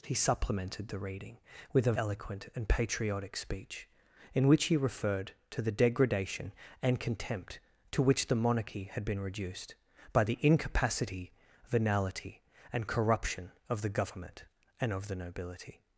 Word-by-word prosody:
He - - -3
supplemented 100 +2 +1
the 105 -4 -6
reading 100 +4 -9 0.4
with 135 -3 +5
a 120 - +5
eloquent 100 -2 -4
and 115 -4 -6
patriotic 105 -4 -1
speech, 95 -2 -7 0.4
in 130 +1 +4
which 150 +1 +8
he 165 - +4
referred 105 -7 -1 0.2
to - - -3
the 110 0 0
degradation 105 -5 +2 0.3
and 125 -2 +3
contempt 115 -1 -5 0.3
to 140 - +3
which 135 +1 +5
the 130 - +3
monarchy 115 -4 0
had 100 +1 -6
been 105 -3 -2
reduced 95 -1 -7 0.4
by - - +7
the 120 +2 -1
incapacity, 125 - +2 0.3
venality 100 -5 0 0.3
and 115 -3 -2
corruption 110 -5 +1 0.2
of 120 -4 -1
the 110 - -1
government 100 - -5 0.3
and 120 -6 0
of 95 +2 -5
the 95 - -4
nobility. 90 0 -10
105 Hz, 145 wpm, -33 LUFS, 95-120 Hz, 0.4 s, which